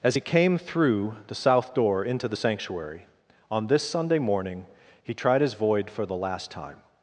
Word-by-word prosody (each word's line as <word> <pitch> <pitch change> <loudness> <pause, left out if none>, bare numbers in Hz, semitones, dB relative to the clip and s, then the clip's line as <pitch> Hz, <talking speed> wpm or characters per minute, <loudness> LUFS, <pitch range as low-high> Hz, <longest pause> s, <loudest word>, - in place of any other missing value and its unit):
As 125 +2 +3
he 135 - +1
came 170 +3 +4
through 120 - 0
the - - -11
south 130 -1 +3
door 100 -3 +2
into 125 0 -3
the 105 - -5
sanctuary, 90 -7 -4 0.4
on 110 0 -2
this 145 +1 +3
Sunday 165 0 +1
morning, 95 -7 -2 0.4
he 120 - -7
tried 130 +3 +2
his 140 -5 +2
void 105 -1 0
for 105 0 -5
the 95 -1 -5
last 95 0 -5
time. - - -13
110 Hz, 190 wpm, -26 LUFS, 100-135 Hz, 0.4 s, came